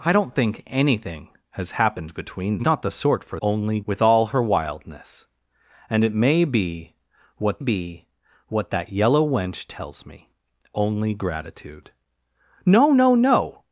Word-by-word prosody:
"I 170 +2 +3
don't 205 -11 +2
think 115 -5 -1
anything 115 - -1 0.2
has 90 -2 -8
happened 105 -8 -1
between 95 +4 -5
not - - +1
the - - -2
sort - - 0
for - - -9
only, 105 +1 -1
with 100 +1 -4
all 115 0 +5
her 130 0 0
wildness; 80 -9 -4 0.6
and 110 0 +2
it 110 -1 0
may 140 +10 +3
be 90 - -3 0.4
what 105 +4 -2
be 90 - -5 0.4
what - - -4
that - - -4
yellow 120 +10 +3
wench 95 -10 -3
tells - - -12
me - - -21 0.5
only 105 +1 -1
gratitude. 80 -5 -9 0.7
No, 235 +11 +6
no, 255 -2 +6
no! 245 +1 +2
110 Hz, 145 wpm, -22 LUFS, 95-135 Hz, 0.7 s, No